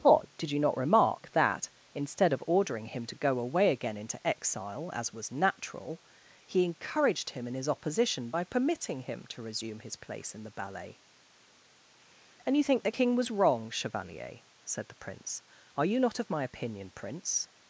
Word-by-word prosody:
"What, 305 +2 +7
did 165 - -3
you 145 0 0
not 145 - +3
remark, - - +5
that, - - +4 0.2
instead 145 +4 +2
of 135 - -2
ordering 170 - +2
him 115 +1 -7
to - - -8
go 140 -3 +2
away 130 +12 +4
again 115 -5 -1
into 105 +2 -7
exile, 100 +1 -1
as 115 -1 -3
was 110 -1 -7
natural, 160 +1 -1 0.4
he 185 -1 +3
encouraged 230 - +1
him 125 -2 -7
in 120 - -6
his 130 +3 -3
opposition 150 - +1
by 170 +8 -1
permitting 255 - 0
him 130 - -8
to 120 - -9
resume 110 -1 -6
his 115 -2 -8
place - - -9
in 110 - -12
the 110 - -13
ballet?" 95 -2 -10 1.5
"And 265 - +4
you 295 - +7
think 270 -6 +3
the 205 - +2
king 245 +1 +3
was 250 -1 +1
wrong, 120 - +4
chevalier?" - - -6 0.2
said - - -4
the - - -19
prince. - - -7 0.4
"Are 145 - +4
you 220 +8 +2
not 245 -2 +2
of 235 - -3
my 150 -4 -1
opinion, 110 -6 -7
prince?" - - -2
145 Hz, 180 wpm, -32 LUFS, -, 1.5 s, What